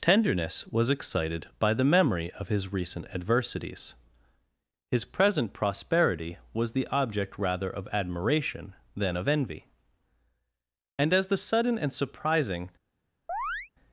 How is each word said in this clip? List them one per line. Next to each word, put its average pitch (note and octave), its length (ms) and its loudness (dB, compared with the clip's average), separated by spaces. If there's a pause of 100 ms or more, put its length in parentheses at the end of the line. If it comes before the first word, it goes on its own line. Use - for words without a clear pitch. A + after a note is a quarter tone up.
Tenderness B2+ 640 2
was A#2 240 2
excited E2 600 -2 (100)
by A2 160 4
the B2 80 2
memory C3 480 4
of - 160 -8
his G2 260 -2
recent F2 400 -4
adversities. F#2+ 800 -2 (960)
His A#2+ 160 0
present F3+ 480 2
prosperity G2+ 880 0 (160)
was A2+ 180 0
the - 160 -2
object A2 500 -2
rather F#2 300 0
of F#2+ 240 -6
admiration F#2 800 -2 (220)
than F#2 220 0
of F#2+ 100 -2
envy. C3 380 -2 (1300)
And D3+ 140 2
as F#3+ 160 2
the G3 80 2
sudden A#3 420 0
and C#3+ 140 -2
surprising B2+ 800 -2 (1200)